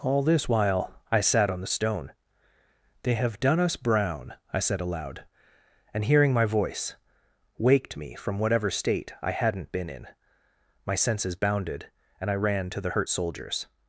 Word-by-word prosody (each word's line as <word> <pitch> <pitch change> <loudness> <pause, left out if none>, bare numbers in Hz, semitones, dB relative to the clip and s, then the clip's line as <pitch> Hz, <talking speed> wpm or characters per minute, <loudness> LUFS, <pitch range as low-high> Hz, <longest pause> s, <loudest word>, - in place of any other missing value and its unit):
All 140 +2 +2
this 160 -2 +3
while 100 -5 +1 0.2
I 115 -2 +5
sat 105 0 +5
on 90 -1 -5
the 95 - -7
stone. 110 -1 -1 0.9
"They 125 - +2
have 115 -2 -1
done 140 +6 +3
us 175 -2 +2
brown," 100 - -1 0.2
I - - 0
said 95 -2 +1
aloud, 80 -6 -6 0.7
and 105 0 -2
hearing 145 +1 +6
my 115 -2 +4
voice 105 -2 -1 0.6
waked 130 +3 +4
me 75 0 -10
from 100 0 -5
whatever 110 -2 +2
state - - -1
I - - -2
hadn't 100 -7 -1
been 90 -2 -4
in. - - -13 0.8
My 100 - 0
senses 105 -4 +1
bounded, 100 -1 -2 0.3
and 100 +2 -1
I - - +1
ran 100 -2 0
to - - -6
the - - -3
hurt - - -1
soldiers. 85 -4 -2
105 Hz, 170 wpm, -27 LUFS, 95-115 Hz, 0.9 s, hearing